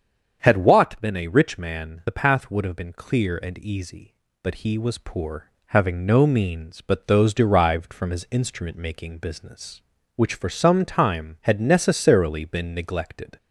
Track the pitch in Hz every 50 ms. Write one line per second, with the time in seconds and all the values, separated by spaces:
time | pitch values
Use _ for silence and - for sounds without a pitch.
0 | _ _ _ _ _ _ _ _ - 123 107 95 90 113 180 220 170 - - -
1 | - 107 98 90 85 82 87 135 156 - - - 87 82 82 82 80 80 82 85
2 | _ - - - - 143 135 131 - - 101 101 95 92 85 - 90 87 - -
3 | - - - 123 104 92 87 - - 90 90 85 82 104 101 95 90 - - -
4 | - _ _ _ _ _ _ _ - 92 - - - 110 107 110 113 120 117 -
5 | _ - - 90 80 78 78 76 _ _ _ _ _ _ - 107 92 92 87 87
6 | 90 98 110 131 147 151 135 117 98 90 85 82 80 82 - - _ - 98 -
7 | _ - 104 104 107 107 101 - 117 104 101 90 85 82 80 82 82 _ - -
8 | 92 87 87 85 - _ - 123 123 - _ - 90 85 78 80 85 82 78 -
9 | 85 82 82 80 - - 80 - - - - - - - - - _ _ _ _
10 | _ _ _ - 113 - - - - 107 - - - 170 180 185 180 - - -
11 | 156 107 87 80 78 80 82 _ _ - 110 101 110 127 - 190 - - 170 -
12 | - 160 127 98 85 76 76 78 78 78 - 87 85 85 85 87 85 - 92 85
13 | 80 _ - - - - - _ _ _